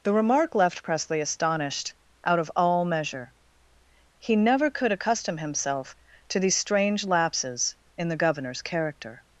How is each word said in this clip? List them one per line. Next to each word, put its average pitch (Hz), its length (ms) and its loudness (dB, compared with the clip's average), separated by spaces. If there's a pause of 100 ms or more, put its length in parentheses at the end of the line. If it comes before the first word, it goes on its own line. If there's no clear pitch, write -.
The 202 100 0
remark 240 420 2
left 180 260 2
Presley 160 400 -2
astonished 156 720 -2 (320)
out 175 140 4
of 160 160 -4
all 175 300 4
measure 147 500 -4 (800)
He - 180 0
never 262 360 4
could 247 200 -2
accustom 208 460 -2
himself 139 580 -6 (340)
to 202 100 -2
these 185 160 2
strange 202 500 0
lapses 165 720 0 (240)
in 170 80 -2
the 165 100 -2
Governor's 147 460 -2
character. 151 580 -6 (180)